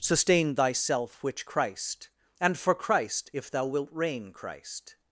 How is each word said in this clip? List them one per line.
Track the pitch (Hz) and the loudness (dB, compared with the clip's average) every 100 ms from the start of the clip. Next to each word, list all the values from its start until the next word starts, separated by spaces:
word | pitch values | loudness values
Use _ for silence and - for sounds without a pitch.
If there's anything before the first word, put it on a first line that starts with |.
Sustain | - 160 - 175 156 | 2 2 6 4 4
thyself | 139 131 123 - 135 120 - | 2 2 2 0 0 -2 -4
which | 139 - | -6 -6
Christ | - 156 120 95 - - - _ _ _ | -4 -2 -2 -4 -10 -10 -14 _ _ _
and | 180 175 | 0 2
for | - | 2
Christ | 180 - 202 107 - - | 0 2 2 2 -6 -6
if | 139 - | -10 -4
thou | 135 135 | -4 0
wilt | 143 143 | -2 -4
reign | 160 165 127 98 | -2 -2 -2 -10
Christ. | 85 98 71 - - - _ _ | -12 -12 -12 -14 -16 -16 _ _